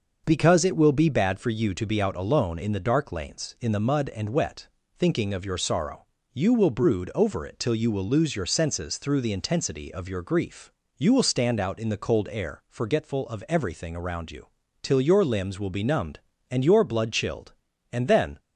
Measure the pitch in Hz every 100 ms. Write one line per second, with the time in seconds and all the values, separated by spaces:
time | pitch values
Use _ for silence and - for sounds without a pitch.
0 | _ _ - 156 156 180 185 160 151 131
1 | 165 120 95 95 123 110 110 92 104 107
2 | 98 85 95 147 95 82 101 101 90 131
3 | - 85 73 - - - 117 104 113 147
4 | - - 104 139 98 - - _ _ _
5 | 175 143 101 98 98 90 - 98 76 76
6 | _ _ _ 120 190 247 180 110 165 92
7 | 90 - 190 90 71 - 123 113 113 101
8 | 95 143 160 104 87 - 156 - 73 -
9 | 143 143 120 95 - 170 - 78 73 90
10 | 92 92 87 170 117 - - _ _ _
11 | 175 262 - - 120 113 92 95 113 104
12 | - 113 98 110 82 - _ - 113 151
13 | - 139 131 110 - 165 110 78 85 85
14 | 87 85 82 76 - _ _ _ - 135
15 | 139 196 165 107 92 98 98 95 113 151
16 | 82 71 _ _ _ 127 135 214 131 113
17 | 113 - 95 57 - _ _ _ _ 123
18 | 131 208 82 71 _